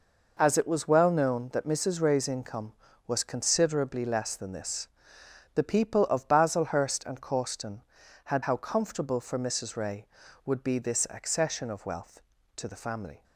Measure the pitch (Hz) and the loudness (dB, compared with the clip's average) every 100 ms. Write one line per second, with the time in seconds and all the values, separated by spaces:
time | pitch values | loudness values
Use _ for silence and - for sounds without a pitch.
0 | _ _ _ - 151 156 - 160 - 156 | _ _ _ 2 4 4 2 -2 6 6
1 | 175 170 135 123 123 123 147 156 190 170 | 6 4 2 0 -2 -4 -2 -2 -2 2
2 | 156 143 127 127 123 117 110 _ _ _ | 4 4 2 -6 -6 -8 -10 _ _ _
3 | - 117 - 123 - - 165 151 139 123 | -4 -4 -2 -4 0 4 4 2 -2 -2
4 | 120 113 107 - 98 90 - - - _ | 0 0 -2 -8 -8 -8 -8 -8 -10 _
5 | _ - - - _ - 151 208 220 208 | _ -20 -20 -20 _ -4 0 0 2 2
6 | 196 127 - 151 160 175 160 147 139 - | 2 0 4 4 6 2 2 2 0 -2
7 | - 127 - 131 123 - 110 104 _ _ | -6 -12 -2 -2 -2 -8 -10 -12 _ _
8 | - - - 139 143 123 - 220 214 - | -20 -20 -2 -2 0 -2 0 -2 -2 -6
9 | 139 123 - 127 123 - 113 - 104 101 | -2 -2 -2 -4 -2 -4 -6 -4 -4 -6
10 | - - - - - 131 131 127 120 117 | -14 -20 -20 -12 -4 -2 0 0 0 -2
11 | - - - - 156 - 120 101 98 85 | -2 -4 -4 0 0 -2 -6 -6 -6 -6
12 | - - _ _ _ - 110 95 117 113 | -8 -20 _ _ _ -12 -12 -8 -8 -6
13 | 90 69 _ | -8 -14 _